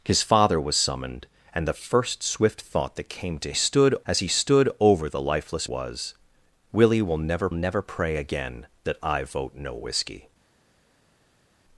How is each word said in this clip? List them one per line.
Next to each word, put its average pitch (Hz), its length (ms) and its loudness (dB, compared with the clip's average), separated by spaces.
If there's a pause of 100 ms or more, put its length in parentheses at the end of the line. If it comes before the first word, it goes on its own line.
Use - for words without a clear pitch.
His - 200 2
father 104 360 6
was 73 160 -4
summoned, 64 520 -4 (260)
and 82 140 -2
the 76 60 -2
first - 500 -2
swift - 380 0
thought - 340 -4
that - 140 -10
came 87 300 -8
to 73 140 -8
stood, 139 420 4 (100)
as 92 140 0
he 92 80 -2
stood 139 420 2 (100)
over 90 300 6
the 69 120 -4
lifeless 76 440 -2
was: 62 480 -8 (580)
"Willie 110 300 4
will 82 160 0
never 85 340 -2
never 90 300 -2
pray 82 340 -4
again 65 540 -6 (160)
that 76 180 -4
I 73 220 -2
vote 67 300 -8
No 65 200 -10
Whiskey." - 540 -8 (1500)